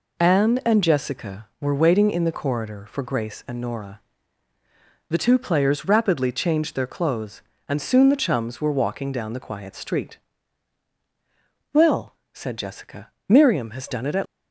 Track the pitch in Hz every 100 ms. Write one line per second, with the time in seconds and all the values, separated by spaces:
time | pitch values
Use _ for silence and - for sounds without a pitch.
0 | _ _ 170 190 220 247 233 220 165 147
1 | - 131 107 98 - _ 143 143 160 180
2 | 208 175 165 - 143 120 107 104 101 -
3 | 123 131 110 - - 120 120 117 101 98
4 | _ _ _ _ _ _ _ _ _ _
5 | _ 156 - 247 - 160 139 143 156 208
6 | 220 147 127 123 180 156 151 - 127 -
7 | 165 117 107 - _ _ - 143 - 254
8 | 269 277 - 127 113 - 151 139 104 -
9 | 139 131 110 120 - 101 98 - - 165
10 | 98 - _ _ _ _ _ _ _ _
11 | _ _ _ _ _ _ _ 294 330 131
12 | 107 _ _ - 131 113 101 - - 104
13 | 104 _ - 240 294 165 113 120 - 117
14 | 131 185 - _ _